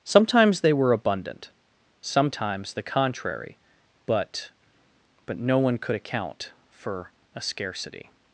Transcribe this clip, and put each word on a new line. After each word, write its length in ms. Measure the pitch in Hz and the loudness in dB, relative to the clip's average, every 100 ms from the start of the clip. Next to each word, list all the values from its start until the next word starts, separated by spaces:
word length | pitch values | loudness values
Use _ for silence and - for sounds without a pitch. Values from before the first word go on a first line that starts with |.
Sometimes 580 | - 208 220 240 214 180 | 6 4 6 6 6 6
they 120 | 160 | 4
were 200 | 143 131 | 4 4
abundant, 580 | 113 110 98 90 - - _ _ _ _ _ | 4 2 -2 -4 -12 -18 _ _ _ _ _
sometimes 720 | - 143 143 - 107 98 101 | -2 2 2 0 -4 -4 -8
the 100 | - | -10
contrary; 720 | - 135 135 120 92 62 - - _ _ _ _ - | -4 -2 -2 -2 -8 -8 -12 -18 _ _ _ _ -2
but 420 | 107 - - - _ _ _ _ _ _ _ | -2 -2 -10 -14 _ _ _ _ _ _ _
but 140 | - 98 | -10 -4
no 200 | 120 131 | 0 2
one 180 | 131 120 | 2 0
could 180 | - | -4
account 580 | 107 - 120 87 - - _ _ | -6 -4 -6 -6 -10 -16 _ _
for 380 | _ - 95 87 _ _ 113 | _ -8 -8 -10 _ _ -10
a 60 | |
scarcity. 680 | - - 95 90 - 50 - _ _ | -10 -8 -8 -8 -12 -14 -20 _ _